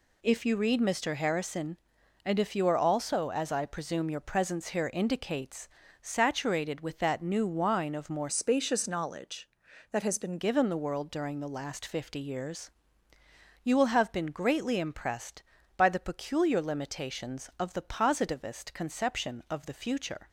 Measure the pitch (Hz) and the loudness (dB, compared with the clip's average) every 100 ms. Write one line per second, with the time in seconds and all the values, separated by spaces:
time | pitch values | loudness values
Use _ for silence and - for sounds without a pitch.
0 | _ _ 220 226 233 214 214 247 214 180 | _ _ 2 4 4 2 4 4 4 2
1 | 170 147 156 165 185 180 156 175 _ _ | -2 0 2 2 -2 -4 -4 -8 _ _
2 | _ _ 190 202 202 202 180 165 165 214 | _ _ 0 0 0 2 4 6 4 4
3 | - 233 151 117 160 143 147 - 151 165 | 2 0 0 -2 0 -2 -2 -6 -2 0
4 | 160 151 - 196 185 175 - 180 151 170 | 0 -4 -2 0 0 -2 -2 -2 0 0
5 | 220 254 - 151 131 - - - - _ | 0 0 -2 -6 -6 -14 -18 -20 -20 _
6 | - - 240 - 247 170 151 147 160 - | -6 2 2 2 0 0 0 -4 -6 0
7 | 165 151 170 202 208 165 180 214 151 151 | 0 2 0 0 2 2 2 2 0 -6
8 | 151 151 147 - - 262 - 240 - 175 | -4 -4 -2 0 2 2 2 -2 0 -4
9 | 156 73 - - - _ _ - - 214 | -4 -8 -12 -14 -16 _ _ -20 -4 -2
10 | 202 185 180 175 196 254 233 165 147 143 | 0 -2 -4 -2 2 4 2 2 0 -2
11 | 147 151 143 147 143 131 143 139 - 165 | -4 -4 -4 -4 -6 -6 -8 -10 -6 -6
12 | - 143 139 131 139 170 - _ _ _ | -4 -8 -6 -6 -6 -8 -14 _ _ _
13 | _ _ _ - - _ 247 262 262 240 | _ _ _ -20 -20 _ 2 4 6 6
14 | 220 185 156 147 196 302 226 220 156 - | 4 0 -4 0 2 2 2 0 -2 -4
15 | 135 120 - - _ _ _ - 185 180 | -4 -4 -10 -16 _ _ _ 4 6 6
16 | - - - 294 339 214 156 147 139 - | -6 -10 -2 2 4 4 2 -2 -4 -6
17 | 131 - 120 131 - - 180 180 - - | -6 -6 -8 -8 -10 -6 -4 -4 -8 2
18 | 233 294 196 139 110 - - - 160 - | 2 4 0 -2 -6 -10 -14 -8 -8 -2
19 | 233 - - 120 - 151 143 135 233 269 | -2 -2 -6 -8 -6 -8 -6 -8 -4 -4
20 | - - - | -4 -10 -12